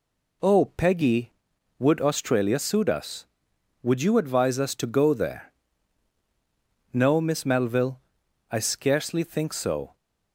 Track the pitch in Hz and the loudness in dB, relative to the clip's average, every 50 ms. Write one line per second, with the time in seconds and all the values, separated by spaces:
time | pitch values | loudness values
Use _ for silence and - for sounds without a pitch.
0 | _ _ _ _ _ _ _ _ - 190 202 190 147 - _ - 165 180 190 170 | _ _ _ _ _ _ _ _ 2 4 4 4 4 0 _ 0 0 0 2 2
1 | 160 127 113 120 120 - _ _ _ _ _ _ _ _ _ _ 123 143 165 156 | 2 2 2 0 -2 -6 _ _ _ _ _ _ _ _ _ _ 2 2 2 2
2 | - 143 147 - - - 131 104 101 98 117 143 - - - 214 214 120 85 73 | 0 -2 -2 -2 -2 0 0 2 2 0 -2 -2 -2 -2 -2 0 0 0 -2 -2
3 | - - - - - _ _ _ _ _ _ _ _ _ _ _ - 120 131 127 | -6 -12 -16 -16 -18 _ _ _ _ _ _ _ _ _ _ _ 0 0 0 2
4 | 143 202 226 233 170 135 127 127 127 131 123 131 139 135 - - - 120 110 135 | 2 2 2 2 0 2 0 2 2 2 0 -2 -4 -6 -4 -8 -8 -2 0 2
5 | 143 151 147 110 90 73 65 - - _ _ _ _ _ _ _ _ _ _ _ | 2 2 2 0 -2 -4 -4 -12 -18 _ _ _ _ _ _ _ _ _ _ _
6 | _ _ _ _ _ _ _ _ _ _ _ _ _ _ _ _ _ _ - 123 | _ _ _ _ _ _ _ _ _ _ _ _ _ _ _ _ _ _ 0 2
7 | 127 139 151 165 160 160 160 - - 139 127 127 127 117 117 127 127 131 131 - | 2 2 2 2 0 -2 -4 -4 -2 0 0 0 0 0 0 0 0 0 -4 -10
8 | _ _ _ _ _ _ _ _ _ _ - 113 110 - - _ - 139 139 151 | _ _ _ _ _ _ _ _ _ _ -6 -4 -4 -4 -8 _ 0 0 0 0
9 | - - - 165 170 - - 156 156 156 - - - 92 78 73 69 - _ _ | -2 -4 -6 -6 -6 -4 -4 -6 -6 -4 -8 -6 -4 -4 -4 -4 -6 -10 _ _
10 | _ _ _ _ _ _ | _ _ _ _ _ _